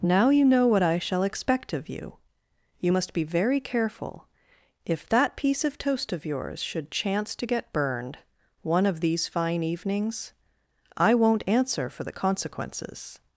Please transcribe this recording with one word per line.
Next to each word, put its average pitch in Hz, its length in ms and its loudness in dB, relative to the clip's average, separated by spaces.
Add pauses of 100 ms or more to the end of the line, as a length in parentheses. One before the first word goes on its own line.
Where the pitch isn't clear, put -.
Now, 185 260 4
you 285 160 6
know 254 200 6
what 220 160 6
I 170 160 4
shall 180 240 -2
expect 254 520 -2
of 143 140 -6
you; - 300 -10 (640)
you 180 120 2
must 185 240 0
be 165 120 0
very 190 340 0
careful; - 720 -4 (560)
if - 240 -4
that 247 260 2
piece 277 300 0
of 285 120 -2
toast - 360 -2
of 160 120 -6
yours 139 380 -6
should - 260 -6
chance 208 460 -4
to - 100 -6
get 233 300 -4
burned, 127 460 -2 (420)
one 175 240 2
of 170 140 0
these 165 280 -2
fine 170 360 -2
evenings, 202 680 -4 (640)
I 202 200 4
won't 220 320 4
answer 208 420 0
for - 140 -8
the - 80 -6
consequences. - 1080 -6 (160)